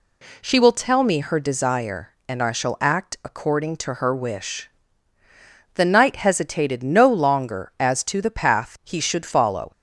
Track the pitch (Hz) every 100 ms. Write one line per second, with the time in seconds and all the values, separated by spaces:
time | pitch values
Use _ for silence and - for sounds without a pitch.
0 | _ _ - - - 262 240 240 - 254
1 | 254 151 139 160 143 131 131 127 113 92
2 | - _ - 127 117 113 127 - 143 170
3 | - - - - 156 147 156 160 - 123
4 | 127 131 123 98 - - - _ _ _
5 | _ _ _ _ - _ _ - 180 208
6 | 269 - 202 180 160 - 143 123 127 185
7 | 262 214 143 139 127 95 - _ 127 131
8 | - 196 214 - 147 107 117 - - 165
9 | - 170 165 151 113 95 53 _